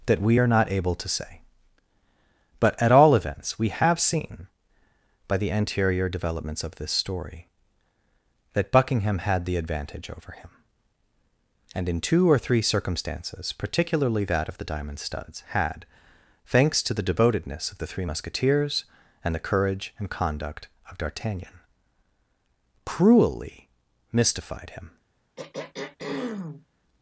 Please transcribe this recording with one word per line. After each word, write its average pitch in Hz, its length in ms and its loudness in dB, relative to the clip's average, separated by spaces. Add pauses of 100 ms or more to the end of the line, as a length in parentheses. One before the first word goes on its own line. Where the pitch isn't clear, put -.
That 107 140 4
we 113 180 6
are 123 100 4
not 110 240 4
able 90 240 0
to - 120 -10
say; - 340 -8 (1160)
but - 240 2
at 117 100 4
all 139 220 10
events, - 440 -2
we 113 100 -2
have 165 320 2
seen, - 480 -4 (800)
by 98 80 0
the 82 160 0
anterior 95 560 0
developments 82 560 -4
of 80 120 -10
this - 160 -8
story, 82 580 -6 (1040)
that 101 180 0
Buckingham 107 480 2
had 92 240 0
the 87 140 -2
advantage 78 520 -6
over 82 220 -14
him, - 180 -20 (1200)
and 92 120 -4
in 85 140 -2
two 175 300 4
or 143 80 6
three 117 240 2
circumstances, 85 920 -4
particularly 127 720 0
that 80 240 0
of - 80 -10
the - 80 -10
diamond 73 360 -8
studs, - 480 -10
had, 82 360 -4 (600)
thanks 143 380 2
to - 100 -4
the 104 80 -2
devotedness 95 680 0
of - 60 -16
the - 100 -6
three 92 200 -6
Musketeers 139 800 -2 (400)
and 82 100 -2
the 78 120 -6
courage 98 520 -2
and 101 140 -8
conduct 76 560 -6 (240)
of - 60 -18
D'Artagnan, 87 640 -8 (1300)
cruelly 131 840 4 (420)
mystified - 580 -2
him. - 220 -16 (2000)